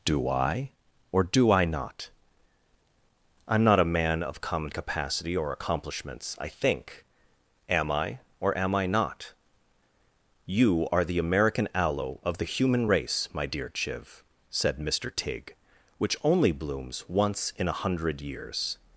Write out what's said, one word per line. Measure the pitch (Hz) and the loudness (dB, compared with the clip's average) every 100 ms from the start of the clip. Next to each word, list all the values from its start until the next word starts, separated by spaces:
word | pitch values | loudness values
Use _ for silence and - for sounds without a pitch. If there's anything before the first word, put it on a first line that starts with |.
Do | - 73 - | 2 0 2
I, | 65 67 98 135 _ _ _ _ | 2 0 0 -6 _ _ _ _
or | 95 | 0
do | 90 127 117 | 2 4 6
I | 95 | 6
not? | 85 76 107 - - _ _ _ _ _ _ _ _ _ _ _ _ _ - | 4 -2 -6 -12 -18 _ _ _ _ _ _ _ _ _ _ _ _ _ -2
I'm | 110 | 4
not | 113 98 | 6 6
a | |
man | 85 85 82 80 | 4 2 2 0
of | 76 - | -4 -6
common | - 85 76 | -4 -4 -4
capacity | - - - 69 - 80 87 | -6 -6 -6 -4 -6 -2 -2
or | 73 | -2
accomplishments, | 65 - 82 73 - - 62 - - | -6 -2 -2 -4 -10 -10 -12 -12 -10
I | 76 | -12
think! | - 135 71 - - _ _ _ _ _ _ - | -2 0 0 -8 -20 _ _ _ _ _ _ -2
Am | 85 76 | 0 2
I, | 73 90 127 _ _ | 0 -2 -6 _ _
or | 95 - | -2 0
am | 95 | 0
I | 98 92 | 0 2
not?' | 107 90 - - _ _ _ _ _ _ _ _ _ _ _ - | 0 0 -6 -18 _ _ _ _ _ _ _ _ _ _ _ -4
'You | 95 120 85 80 | 4 4 4 2
are | 87 | 2
the | 85 87 | 2 0
American | 85 95 107 - 107 | 2 4 2 2 -2
aloe | 95 82 71 67 71 | 0 0 0 -6 -4
of | 90 85 | -6 -4
the | 85 | -6
human | - 131 123 113 | 0 2 2 4
race, | 90 62 - - | 2 2 -6 -6
my | 73 73 | -6 -4
dear | 73 67 | -4 -6
Chiv,' | - - 62 - - _ _ _ | -6 -6 -6 -10 -20 _ _ _
said | - 85 69 | -2 -2 -2
Mister | 73 - - | -4 -4 -4
Tigg, | - - 62 - - _ _ _ _ | -6 -6 -8 -10 -20 _ _ _ _
'which | 107 - | -4 0
only | 147 180 120 | 2 4 4
blooms | 71 73 67 64 - - | 2 -4 -6 -8 -12 -2
once | 90 101 98 - - | 2 2 0 -8 -2
in | 90 | -2
a | - | 0
hundred | 98 87 80 71 | -2 0 -2 -2
years! | 71 65 - - - - _ | -8 -8 -8 -6 -6 -10 _